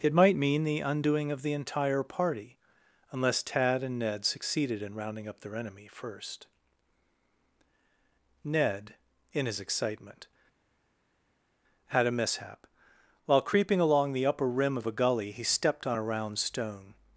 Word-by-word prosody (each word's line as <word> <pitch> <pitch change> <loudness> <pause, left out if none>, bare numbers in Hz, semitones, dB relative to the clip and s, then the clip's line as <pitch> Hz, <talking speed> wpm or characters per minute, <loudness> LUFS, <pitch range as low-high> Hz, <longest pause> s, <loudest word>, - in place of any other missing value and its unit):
It 150 -1 +3
might 185 +3 +8
mean 145 0 +2
the 150 -1 0
undoing 150 +1 0
of 145 -2 -6
the 150 -1 -1
entire 140 -1 -1
party 135 - -3 0.5
unless 130 -1 +1
Tad 130 +1 +1
and 125 -2 -4
Ned 105 -3 -3
succeeded 125 -7 0
in 105 0 -9
rounding 110 0 -8
up 105 - -12
their 105 +1 -11
enemy 105 -3 -9
first. - - -11 2.0
Ned, 110 -9 0 0.4
in 145 -3 0
his 110 -4 -3
excitement, 105 +2 -4 1.6
had 125 -1 +3
a - - 0
mishap. 115 -3 -3 0.6
While 135 -1 +7
creeping 200 +3 +2
along 145 -4 +4
the 130 +1 0
upper 140 -2 +1
rim 135 +2 +1
of 115 -2 -6
a 115 - -1
gully 120 -3 +1
he 120 +2 -10
stepped 150 +5 +2
on 120 -3 0
a 110 - -2
round 110 -1 -4
stone. 105 -3 -4
125 Hz, 145 wpm, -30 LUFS, 110-145 Hz, 2.0 s, might